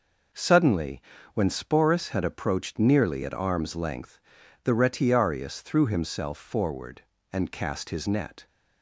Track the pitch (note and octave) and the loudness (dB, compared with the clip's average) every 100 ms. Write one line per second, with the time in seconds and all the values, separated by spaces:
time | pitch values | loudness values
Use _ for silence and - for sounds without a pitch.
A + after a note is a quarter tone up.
0 | _ _ _ - - F3 E3 F#2 C#2+ C2+ | _ _ _ -10 4 6 6 2 -2 -10
1 | _ - - - F#2+ - - D#3 D#3 F3 | _ -20 -8 0 0 0 0 2 4 2
2 | - G#2+ E2+ - A2+ F#2+ - - A2+ C#3+ | -2 -2 -2 -4 -2 -2 -4 0 4 4
3 | G2+ C#2 C2+ - F#2+ F2+ D2+ E2+ E2 B1+ | 4 -2 -6 -4 -2 -2 -2 -4 -4 -6
4 | - - _ - - _ - A#2 B2 - | -10 -20 _ -20 -20 _ -2 2 2 2
5 | B2 B2 G2 C#2 C#2 - - D#3 C3+ F#2 | 2 4 2 -2 -8 -12 -2 2 2 0
6 | D#2+ - D2+ D2+ - A#2 F2 C2+ B1 - | -2 -4 -6 -8 -6 -4 -2 -6 -12 -16
7 | _ _ _ F#2+ F2 - D#2+ C#2+ - E2 | _ _ _ -4 -4 -4 -6 -6 -6 -6
8 | G2+ G#2 D#2 - - _ _ _ | -2 -4 -4 -16 -20 _ _ _